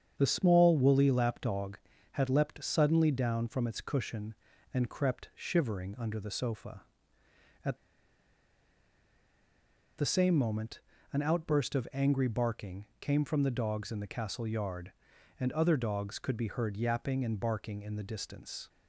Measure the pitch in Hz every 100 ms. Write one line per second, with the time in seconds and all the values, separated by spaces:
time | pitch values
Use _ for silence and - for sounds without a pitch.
0 | _ _ 139 - 180 175 175 156 131 135
1 | 139 123 120 - 117 98 98 98 _ _
2 | _ - 131 135 151 - - - 147 165
3 | 160 127 120 117 117 131 120 - - 139
4 | - 110 107 - _ _ _ 127 120 -
5 | 139 - - - - 175 127 98 92 107
6 | 113 107 101 - 123 110 - 98 _ _
7 | _ _ _ _ _ _ 143 - _ _
8 | _ _ _ _ _ _ _ _ _ _
9 | _ _ _ _ _ _ _ _ _ -
10 | 143 180 185 165 117 107 110 - _ _
11 | _ 139 147 170 - 147 135 135 120 135
12 | 139 135 127 110 120 113 101 92 104 _
13 | - 147 143 147 139 123 110 107 104 107
14 | 101 - 107 - 113 110 101 90 90 _
15 | _ _ _ _ 127 156 165 147 113 104
16 | 101 - - 113 113 - 110 98 117 117
17 | - 131 123 107 113 107 - 101 104 104
18 | 98 107 - 95 - - - _